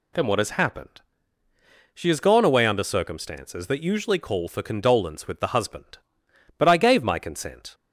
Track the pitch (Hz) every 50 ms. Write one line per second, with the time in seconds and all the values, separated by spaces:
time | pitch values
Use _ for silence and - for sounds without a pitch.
0 | _ _ _ 175 147 - 196 202 208 - - - 180 131 - - - - _ -
1 | _ _ _ _ _ _ _ _ _ _ _ _ _ _ _ _ _ _ _ -
2 | - 175 160 143 - 190 214 233 233 170 131 123 117 110 104 98 98 - - 95
3 | 82 - 82 78 - - 78 71 67 - - - 87 - 135 147 160 175 208 208
4 | 202 - 196 175 - - 107 90 85 82 - 107 - - 110 104 95 123 123 117
5 | 92 80 78 - - - 90 _ - - - 120 101 - - 73 - _ - _
6 | _ _ _ _ _ _ _ _ _ _ _ _ 151 160 175 165 190 240 262 240
7 | 127 104 85 80 - 85 76 - - 73 64 62 _ - - _ _ _